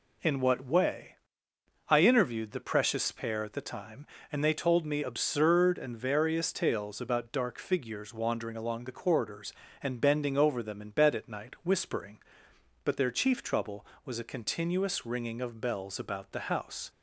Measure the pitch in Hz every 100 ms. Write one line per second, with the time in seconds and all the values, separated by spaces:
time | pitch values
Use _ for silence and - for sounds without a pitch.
0 | _ _ 165 139 131 123 131 165 156 104
1 | - _ _ _ _ _ _ _ - 151
2 | 190 254 147 113 107 120 - 151 123 135
3 | - - 123 107 107 - - 110 104 113
4 | 147 - - 143 151 156 175 170 156 147
5 | 135 117 - 147 156 175 180 175 127 113
6 | 127 143 160 160 160 - 160 113 104 104
7 | 123 120 120 143 123 - - 180 117 107
8 | 104 113 113 117 113 113 113 117 120 -
9 | 185 156 107 104 - - - - 139 123
10 | 143 151 143 139 151 127 107 104 107 104
11 | 151 120 - 104 120 - 165 190 - 104
12 | 92 - _ - - _ _ _ - 139
13 | 127 - 139 123 - 120 104 101 - -
14 | - 117 117 127 113 - 170 180 190 -
15 | 117 120 117 117 123 113 123 101 98 -
16 | 104 98 98 120 - 175 - - - _